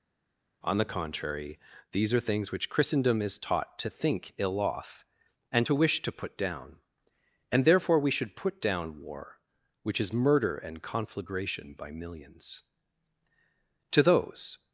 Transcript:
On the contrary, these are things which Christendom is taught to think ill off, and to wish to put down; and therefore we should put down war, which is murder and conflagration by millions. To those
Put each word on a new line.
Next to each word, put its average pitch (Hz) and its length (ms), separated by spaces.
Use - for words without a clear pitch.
On 98 140
the 107 60
contrary, 73 720
these 104 220
are 123 60
things 104 320
which - 180
Christendom 127 500
is 104 180
taught - 420
to 107 100
think - 480
ill 98 220
off, - 440
and 120 160
to 143 120
wish 156 260
to - 100
put - 260
down; 73 420
and 127 140
therefore 170 340
we 143 140
should 113 240
put - 240
down 82 420
war, 73 380
which 107 180
is 98 100
murder 120 460
and 80 240
conflagration 95 880
by 73 200
millions. 82 720
To 143 120
those - 540